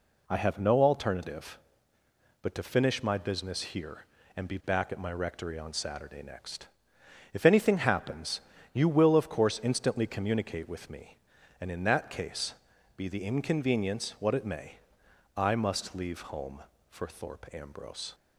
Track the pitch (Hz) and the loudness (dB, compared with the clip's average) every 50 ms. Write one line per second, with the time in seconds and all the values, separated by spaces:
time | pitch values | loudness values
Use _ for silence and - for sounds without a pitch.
0 | _ _ _ _ _ _ 95 95 107 101 - 101 98 101 120 135 139 143 143 - | _ _ _ _ _ _ -2 2 2 0 0 2 4 4 6 8 6 6 4 2
1 | - 113 95 87 80 - 73 76 - - - - _ _ _ _ _ _ _ _ | 0 -2 -2 -2 -4 -6 -10 -10 -12 -14 -18 -18 _ _ _ _ _ _ _ _
2 | _ _ _ _ _ _ _ _ - 95 - - - - - 127 127 135 - - | _ _ _ _ _ _ _ _ -6 -6 -4 -4 -10 2 2 4 4 4 0 0
3 | - 104 101 98 - 104 98 85 92 95 87 - - - - 101 78 76 76 - | 0 0 0 0 -2 -4 -4 -4 -4 -6 -8 -8 -8 -6 -6 -6 -6 -8 -12 -16
4 | - _ _ _ _ _ _ 104 95 90 98 92 _ - 95 92 92 - 98 92 | -18 _ _ _ _ _ _ -8 -6 -6 -6 -6 _ 0 0 0 0 -2 -6 -6
5 | 92 87 87 85 90 85 - - 92 85 80 80 78 80 78 - - 80 73 73 | -6 -6 -4 -2 -4 -4 -4 -6 -8 -8 -8 -8 -10 -8 -8 -6 -6 -6 -8 -10
6 | 78 76 73 71 71 69 64 - - - - - - - _ _ _ _ _ _ | -12 -12 -14 -14 -14 -14 -16 -16 -14 -14 -14 -14 -16 -20 _ _ _ _ _ _
7 | - - - - - - - - - 165 202 220 - 220 202 175 135 131 98 87 | -20 -20 -20 -20 -20 -10 -8 6 8 8 8 8 6 4 2 4 4 4 2 2
8 | - - 76 78 82 - - - - - - - - _ _ 123 151 170 147 151 | 0 -6 -12 -10 -8 -8 -8 -8 -10 -18 -20 -20 -20 _ _ 2 2 4 6 8
9 | 160 160 156 156 - - - - 110 107 - - - 120 127 - - 127 - 117 | 8 8 8 6 4 2 2 4 4 4 4 0 -2 -2 -2 0 0 -2 0 0
10 | 113 - - 104 98 104 113 110 98 - - 82 82 - 87 - - - 78 69 | -2 -2 -2 -4 0 0 0 0 0 -2 -6 -8 -6 -8 -10 -12 -10 -14 -14 -14
11 | 71 - - _ _ _ _ _ - - _ _ 90 90 87 87 92 104 123 156 | -14 -18 -20 _ _ _ _ _ -20 -20 _ _ -6 -6 -4 0 2 2 2 2
12 | - - - - 87 73 - - - - - _ _ _ _ _ _ _ _ - | 0 -6 -8 -6 -6 -6 -6 -8 -8 -8 -8 _ _ _ _ _ _ _ _ -8
13 | 95 92 90 101 92 101 120 143 135 - 165 156 131 131 123 113 101 95 101 113 | -6 -6 -4 -4 -4 -2 -2 -2 0 0 -2 0 2 2 2 2 2 0 -2 -4
14 | - - - - 101 107 123 135 - 107 85 71 64 - - - _ _ _ _ | -6 -10 -8 0 0 2 2 2 -2 -4 -6 -6 -8 -16 -18 -20 _ _ _ _
15 | _ _ _ _ _ _ _ 101 98 101 113 117 110 101 92 - - - - 92 | _ _ _ _ _ _ _ 2 2 4 4 4 2 0 0 -2 -6 -6 -6 -6
16 | 90 87 85 - - - - 76 67 69 69 71 - _ _ _ _ _ - - | -4 -4 -6 -8 -10 -10 -8 -8 -8 -8 -10 -14 -18 _ _ _ _ _ -10 -8
17 | - 82 - - - 71 69 - - - - 82 73 71 71 - 65 60 - - | -8 -8 -8 -12 -12 -12 -12 -14 -14 -14 -12 -12 -12 -12 -12 -14 -14 -12 -12 -12
18 | - - - _ _ _ _ | -12 -12 -14 _ _ _ _